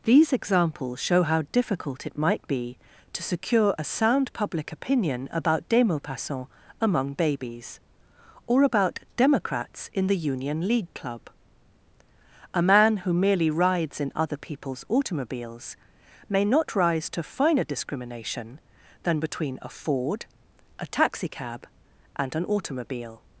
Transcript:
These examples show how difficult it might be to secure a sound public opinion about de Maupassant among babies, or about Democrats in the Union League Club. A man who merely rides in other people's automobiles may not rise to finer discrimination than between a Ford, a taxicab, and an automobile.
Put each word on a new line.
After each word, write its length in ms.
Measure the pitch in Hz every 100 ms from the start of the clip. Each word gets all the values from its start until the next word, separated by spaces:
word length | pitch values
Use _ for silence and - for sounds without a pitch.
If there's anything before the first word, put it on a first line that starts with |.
These 300 | - 262 320
examples 640 | 240 - 190 170 - 127 127
show 220 | - 175
how 220 | 156 160 147
difficult 560 | 240 - 180 151 127 -
it 100 | -
might 300 | 156 208 -
be 320 | 131 120 123 - - _
to 80 | -
secure 540 | - 175 - 226 208 -
a 60 |
sound 500 | 147 - 220 269 262
public 380 | - - 160 -
opinion 580 | - - 269 180 123 131
about 380 | 165 160 160 -
de 140 | 226
Maupassant 640 | 233 151 - 131 - 131 131 - - -
among 320 | 220 160 139
babies, 680 | 139 160 143 120 120 117 - _ _ _ _ - - -
or 160 | 247
about 380 | 277 220 190 - -
Democrats 760 | - 269 269 - 127 - - -
in 140 | - 190
the 100 | 196
Union 500 | 156 131 139 156 185
League 240 | 240 175
Club. 340 | - 131 117 - _ _ _ _ _ _ _ _ _ - - -
A 80 | 180
man 340 | 175 202 220 214
who 80 | 190
merely 380 | 175 190 190 160
rides 500 | 156 180 185 160 -
in 100 | 143
other 220 | - 160 180
people's 460 | - 147 135 131 -
automobiles 880 | 247 - 156 123 127 117 117 - - _ _ - - -
may 180 | 196
not 300 | 202 269 -
rise 320 | 202 175 165 -
to 100 | -
finer 420 | - - 294 294
discrimination 960 | 147 127 - 131 123 120 113 - 113 131 _ _ - -
than 160 | 180 156
between 400 | 156 - 143 131
a 80 | -
Ford, 560 | - - 135 131 214 - _ _ _ _ -
a 80 | -
taxicab, 800 | - 294 - 165 - 127 120 - _ _ _ -
and 180 | - 135
an 100 | 156
automobile. 800 | - 208 - 127 117 123 117 113 _ _